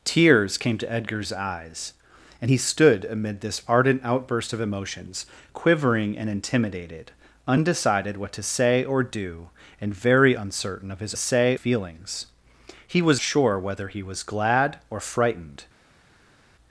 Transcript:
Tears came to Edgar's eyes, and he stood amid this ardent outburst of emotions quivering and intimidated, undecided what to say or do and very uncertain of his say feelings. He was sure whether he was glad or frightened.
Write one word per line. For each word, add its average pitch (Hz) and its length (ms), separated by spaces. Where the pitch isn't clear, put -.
Tears 127 540
came 117 200
to 107 140
Edgar's 107 400
eyes, 90 600
and 135 100
he 131 80
stood 120 540
amid 107 300
this 107 260
ardent 127 380
outburst 123 480
of 113 80
emotions 98 640
quivering 117 640
and 110 120
intimidated, 92 840
undecided 117 680
what 101 160
to 104 100
say 123 420
or 135 180
do 87 460
and 107 120
very 123 420
uncertain 98 560
of 95 80
his 104 160
say 127 420
feelings. 95 720
He 180 140
was 156 200
sure 117 380
whether 98 300
he 98 140
was 95 200
glad 120 540
or 104 100
frightened. 87 640